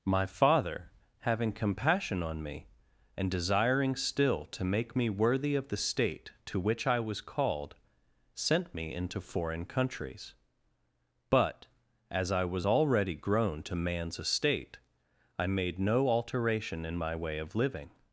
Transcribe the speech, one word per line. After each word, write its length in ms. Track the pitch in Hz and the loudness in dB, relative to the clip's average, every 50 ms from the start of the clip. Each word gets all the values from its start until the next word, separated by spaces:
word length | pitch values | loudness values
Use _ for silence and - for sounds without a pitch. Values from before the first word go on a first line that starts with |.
| _ | _
"My 200 | 98 95 95 95 | 2 2 2 0
father, 640 | 95 - - 139 139 160 151 98 85 76 - - - - - _ _ _ _ | -2 2 4 4 6 6 4 2 -2 -6 -8 -12 -14 -20 -20 _ _ _ _
having 340 | - 120 117 110 120 110 104 | -2 0 0 2 0 -2 0
compassion 680 | - 113 101 95 92 113 151 175 196 - - 101 90 85 | 0 0 0 0 2 2 0 0 0 -2 -2 -2 -2 -2
on 180 | 80 80 78 | -2 -4 -4
me, 240 | 76 73 71 - - - - _ _ _ _ _ _ _ _ | -6 -6 -8 -10 -12 -16 -20 _ _ _ _ _ _ _ _
and 140 | - 95 92 | -2 -2 0
desiring 680 | 90 90 85 92 98 101 113 123 131 139 135 135 131 | 0 -2 0 2 2 2 2 2 2 2 0 0 -2
still 500 | - - - - - 139 135 101 73 76 | -2 -4 -4 0 2 2 2 2 0 -2
to 180 | - - - 92 | -10 -6 -4 -2
make 320 | 92 98 107 120 - - | 0 0 0 -2 -2 -2
me 160 | 127 120 113 | 0 0 0
worthy 420 | 98 98 110 117 131 135 139 147 143 | 2 2 2 2 2 2 0 0 -2
of 140 | 139 131 | -2 -2
the 100 | - 101 | -4 -6
state 540 | - - - - - 120 92 76 - - - - _ _ | -4 -4 -2 0 0 0 0 0 -6 -12 -20 -20 _ _
to 140 | - - 98 | -4 -4 0
which 280 | 87 104 117 - - | 0 0 0 0 0
I 120 | 139 123 120 | 0 0 0
was 220 | 113 110 104 - | 0 -2 -6 -6
called, 540 | - - - - 139 117 80 73 73 - - _ _ _ _ _ _ _ _ _ _ _ _ | -8 -8 -4 -2 0 0 0 -2 -6 -10 -12 _ _ _ _ _ _ _ _ _ _ _ _
sent 400 | - - - 151 180 175 - - | -6 0 2 2 0 0 -4 -6
me 220 | 82 80 78 64 | -6 -4 -4 -2
into 260 | 85 92 90 - 98 | -2 -4 -2 -4 -6
foreign 460 | - - - 95 85 80 80 82 85 | -8 -4 -4 -2 -2 0 -2 -4 -6
countries; 680 | - - 131 127 127 - - 73 65 - - - - - _ _ _ _ _ _ _ _ _ _ _ _ _ _ _ _ _ _ _ | -4 -2 -2 -2 -2 -2 -6 -8 -8 -8 -12 -16 -16 -18 _ _ _ _ _ _ _ _ _ _ _ _ _ _ _ _ _ _ _
but, 380 | 131 131 104 82 - - - _ _ _ _ _ _ _ _ _ | 4 6 6 4 -2 -8 -20 _ _ _ _ _ _ _ _ _
as 220 | - 92 92 87 | -2 -2 0 2
I 140 | 95 90 92 | 2 2 2
was 220 | 87 90 92 87 | 2 0 0 2
already 500 | 98 110 135 156 147 127 104 101 95 82 | 4 4 4 4 4 4 4 2 2 -2
grown 460 | 76 - 98 101 113 117 95 76 78 | -4 0 2 2 4 2 2 -2 -4
to 120 | - - 90 | -4 -4 -2
man's 460 | 85 85 87 87 85 85 85 - - | 0 0 0 0 -2 -4 -4 -6 -6
estate, 580 | 82 - - - - 147 135 82 - _ - - _ _ _ _ _ _ _ _ _ _ _ | -4 -4 -2 0 2 0 0 0 -4 _ -18 -20 _ _ _ _ _ _ _ _ _ _ _
I 100 | - 90 | -2 0
made 320 | 92 98 95 92 90 82 92 | 0 2 0 0 0 0 0
no 280 | 95 101 113 127 139 | 0 2 2 2 2
alteration 760 | 131 113 117 117 - - 123 117 117 110 110 104 - 85 82 80 | 2 2 0 0 -2 -4 0 0 2 0 0 -2 -4 -6 -6 -4
in 120 | 82 85 | -4 -2
my 200 | 87 82 80 82 | -2 -2 -2 -2
way 220 | 82 82 80 78 78 | -4 -4 -4 -4 -4
of 180 | 78 85 - | -6 -4 0
living. 340 | 110 127 135 98 80 71 78 _ _ _ _ | 0 0 0 -2 -8 -12 -14 _ _ _ _